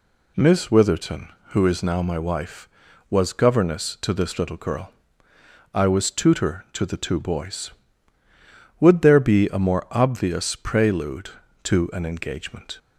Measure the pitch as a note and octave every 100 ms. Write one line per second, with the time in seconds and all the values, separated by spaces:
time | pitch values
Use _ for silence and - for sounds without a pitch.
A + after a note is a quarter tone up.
0 | _ _ _ - D3 F3 - A2 G#2 G2
1 | - E2 E2+ _ _ G#2+ F#2 F2+ F2+ F2
2 | F2+ E2+ E2 E2 F2+ - - _ _ _
3 | _ G2+ F#2 - A#2+ B2 F2 D#2 - -
4 | - F#2+ F2 - F2 E2+ - D#2 F#2 _
5 | _ _ _ _ _ - _ G2+ G2 F#2+
6 | - - E3 E3 E2 F2 - - F#2 -
7 | - E2+ - D#2 F#2+ - - - _ _
8 | _ _ _ _ _ - - _ D#3+ F3
9 | D3+ C#3+ B2+ G#2 G2+ G2 F#2 F#2 - A#2
10 | C3 A#2+ F#2+ E2+ - - - A2+ A2 F2+
11 | D2 C2+ - - _ _ - F#2 E2+ F#2+
12 | E2 E2 - C2+ - - - - _